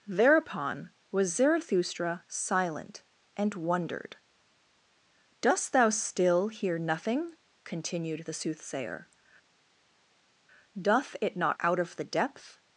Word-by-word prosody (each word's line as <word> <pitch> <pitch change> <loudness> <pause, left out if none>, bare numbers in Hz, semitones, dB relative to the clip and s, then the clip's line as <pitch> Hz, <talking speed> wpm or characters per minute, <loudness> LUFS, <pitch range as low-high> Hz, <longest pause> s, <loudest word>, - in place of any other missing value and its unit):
Thereupon 270 - +3 0.2
was 195 -3 +1
Zarathustra 185 - +1
silent 185 +1 -2 0.3
and 205 +1 0
wondered. 175 -2 -3 1.2
"Dost 380 - +2
thou 245 -5 +7
still 185 -3 +2
hear 205 -6 -3
nothing?" 225 - -2 0.3
continued 165 -2 -5
the 160 - -7
soothsayer: 155 0 -6 1.7
"doth 215 +9 +2
it 205 -3 -2
not 175 - +1
out 175 +1 +2
of 170 -1 -4
the - - -5
depth?" - - -3
185 Hz, 100 wpm, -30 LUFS, 170-220 Hz, 1.7 s, thou